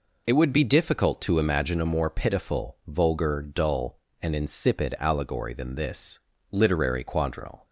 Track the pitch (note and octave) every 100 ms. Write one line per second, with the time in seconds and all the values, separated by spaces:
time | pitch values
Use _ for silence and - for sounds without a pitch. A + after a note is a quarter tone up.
0 | _ _ - C3+ D#3+ C3 A#2+ C#3+ - -
1 | F2 C2+ - E2 D2+ D2 D2 E2+ E2 D#2+
2 | D#2+ - A#2+ G2 - C#2 G#1+ - - D2+
3 | E2 D#2+ D#2 D2 D2 C#2+ D#2 C2+ B1 _
4 | _ _ E2+ D2+ D2 - C3 - C#2+ -
5 | D#2 D2+ C2+ B1 A1+ B1+ B1+ C2 C#2 -
6 | - - _ _ _ G2 G#2+ E2+ C2+ B1+
7 | - E2 C#2 - - - _